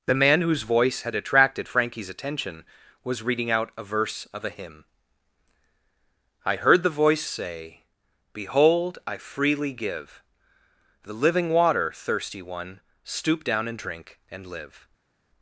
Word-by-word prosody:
The 130 - +4
man 140 +5 +6
whose 165 -6 0
voice 120 +3 +2
had 120 - -6
attracted 135 0 +4
Frankie's 120 -5 -1
attention 100 - -7 0.4
was 125 -3 -5
reading 120 -1 -1
out 110 0 +1
a 115 - -9
verse 110 +1 -3
of - - -10
a - - -3
hymn: - - -15 1.6
'I - - 0
heard 180 - +5
the 175 -5 0
voice 155 0 +3
say, 80 -2 -7 0.5
Behold, 155 - +3
I - - -5
freely 145 0 -1
give, 115 -3 -8 0.8
The 105 +2 -11
living 170 +7 +2
water, 165 0 +3
thirsty 100 -2 -5
one, 90 +2 -11 0.2
Stoop 160 0 -1
down 110 -3 -1
and 115 -1 -7
drink, 85 -5 -10
and 95 +1 -13
live. 90 - -13
120 Hz, 140 wpm, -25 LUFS, 105-150 Hz, 1.6 s, man